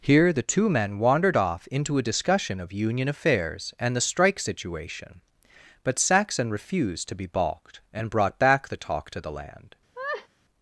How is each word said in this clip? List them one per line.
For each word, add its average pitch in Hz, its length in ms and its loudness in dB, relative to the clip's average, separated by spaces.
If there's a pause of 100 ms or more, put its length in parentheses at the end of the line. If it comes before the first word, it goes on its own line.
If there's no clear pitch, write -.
Here 160 300 6
the 131 80 0
two 208 260 0
men 104 300 0
wandered 139 400 2
off 87 300 0
into 143 320 -2
a 123 40 -2
discussion 117 560 0
of 87 140 -10
union 113 340 -2
affairs 95 720 -2
and 123 160 -2
the 123 60 0
strike 190 380 2
situation; - 840 -8 (640)
but 131 160 -2
Saxon 185 500 2
refused 107 600 -4
to - 60 -8
be 90 120 -6
balked, - 540 -4 (120)
and 113 160 -6
brought 101 300 0
back 135 300 4
the 92 100 -8
talk - 320 -6
to 95 100 -10
the 78 120 -8
land. - 440 -14 (880)